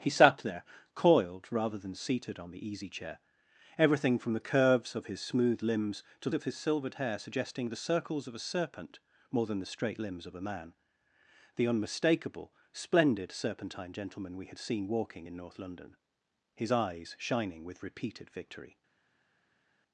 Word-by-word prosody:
He - - +1
sat - - +10
there, - - -6 0.3
coiled 95 - +5
rather 110 -2 -1
than 95 -1 -9
seated 110 0 -3
on 85 0 -12
the 90 +5 -12
easy 100 -2 -8
chair; - - -9 0.6
everything 145 -5 +5
from 115 0 -3
the 110 0 -4
curves 130 -3 +5
of 115 - -5
his 100 -3 -7
smooth 120 -2 +2
limbs 110 -2 -1 0.2
to - - -2
of - - 0
his - - -5
silvered 150 -4 -1
hair 125 -7 -2
suggesting 130 -2 -4
the 115 - -7
circles 160 0 -1
of 130 - -11
a 115 - -9
serpent 175 -5 -4 0.3
more 115 -1 +1
than 105 -3 -3
the 90 - -7
straight 110 -3 -4
limbs 90 -6 -7
of 90 - -13
a 90 - -12
man 90 -5 -7 0.8
the 120 -1 +2
unmistakable, 120 +9 +1 0.2
splendid 145 - +3
serpentine 90 -2 -6
gentleman 95 -2 -9
we 95 - -11
had - - -16
seen 105 -6 -3
walking 110 -7 -4
in 85 0 -13
North 90 -1 -14
London, 90 -3 -13 0.6
his 115 +1 -4
eyes 90 -9 0
shining 95 -11 -2
with 90 +1 -13
repeated - - -9
victory. - - -13
110 Hz, 170 wpm, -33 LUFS, 95-125 Hz, 0.8 s, sat